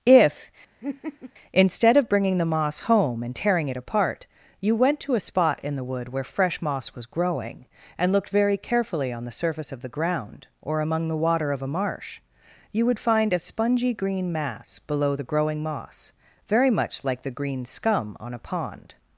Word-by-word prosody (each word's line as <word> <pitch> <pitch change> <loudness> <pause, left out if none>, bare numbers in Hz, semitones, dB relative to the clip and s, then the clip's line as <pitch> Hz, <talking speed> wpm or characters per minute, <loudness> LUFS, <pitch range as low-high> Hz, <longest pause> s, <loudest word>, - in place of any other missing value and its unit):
If, 255 +1 +8 1.0
instead 190 +7 +6
of 265 -6 +4
bringing 195 -2 +2
the 170 - +1
moss 155 -2 0
home 170 - +2
and 125 +1 -7
tearing 175 -2 +1
it 130 - -4
apart, 195 - -1 0.3
you 215 +3 +2
went 265 +5 +3
to 275 -3 0
a 220 - +1
spot 165 -5 +2
in 145 0 -4
the 130 - -5
wood 125 -1 -6
where 135 +1 -4
fresh 185 +4 0
moss 140 -5 -3
was 120 -2 -9
growing, 175 -4 -3 0.3
and 180 +2 +1
looked 200 0 +1
very 205 0 +3
carefully 195 - -1
on 120 0 -7
the 120 - -8
surface 155 +2 0
of 135 -3 -10
the 130 - -8
ground 155 -3 -4
or 155 +1 -2
among 160 +1 -1
the 160 - -2
water 160 -2 +1
of 135 -1 -3
a - - -4
marsh, 185 +9 -4 0.5
you 225 +2 +1
would 245 -2 +1
find 220 -3 +2
a 180 - +3
spongy 240 +6 +2
green 190 -3 -2
mass 150 -8 -4
below 145 -1 0
the 140 - -5
growing 150 +3 -1
moss, 155 -2 -6 0.4
very 245 +5 +5
much 225 - 0
like 130 -2 -3
the 135 - -5
green 130 -1 -5
scum 120 - 0
on 120 +2 -8
a - - -10
pond. - - -7
160 Hz, 190 wpm, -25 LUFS, 140-205 Hz, 1.0 s, If